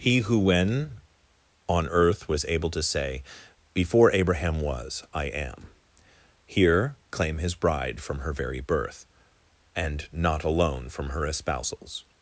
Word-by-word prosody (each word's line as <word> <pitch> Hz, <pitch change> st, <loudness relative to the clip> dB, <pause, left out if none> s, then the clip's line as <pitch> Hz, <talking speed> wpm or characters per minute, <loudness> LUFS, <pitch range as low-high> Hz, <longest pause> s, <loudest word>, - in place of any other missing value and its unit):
He 125 Hz, -1 st, +5 dB
who 115 Hz, 0 st, +2 dB
when 105 Hz, +8 st, +2 dB, 0.7 s
on 85 Hz, -2 st, +1 dB
earth 85 Hz, 0 st, +3 dB
was 75 Hz, -2 st, 0 dB
able 85 Hz, 0 st, 0 dB
to 80 Hz, -, -4 dB
say, 70 Hz, -4 st, -1 dB, 0.5 s
"Before 105 Hz, +6 st, +6 dB
Abraham 90 Hz, -4 st, +1 dB
was, 70 Hz, -5 st, -5 dB
I -, -, -3 dB
am," -, -, -7 dB, 0.7 s
here 95 Hz, +8 st, +4 dB, 0.2 s
claim 80 Hz, 0 st, -2 dB
His 90 Hz, +1 st, -2 dB
bride 80 Hz, -7 st, -1 dB
from 70 Hz, -, -7 dB
her 65 Hz, -, -5 dB
very 65 Hz, 0 st, -5 dB
birth, -, -, -3 dB, 0.7 s
and 75 Hz, 0 st, -4 dB
not 80 Hz, -1 st, 0 dB
alone 80 Hz, -7 st, +1 dB
from 70 Hz, +2 st, -8 dB
her 75 Hz, -2 st, -3 dB
espousals. 75 Hz, 0 st, -4 dB
85 Hz, 140 wpm, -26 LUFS, 75-90 Hz, 0.7 s, Before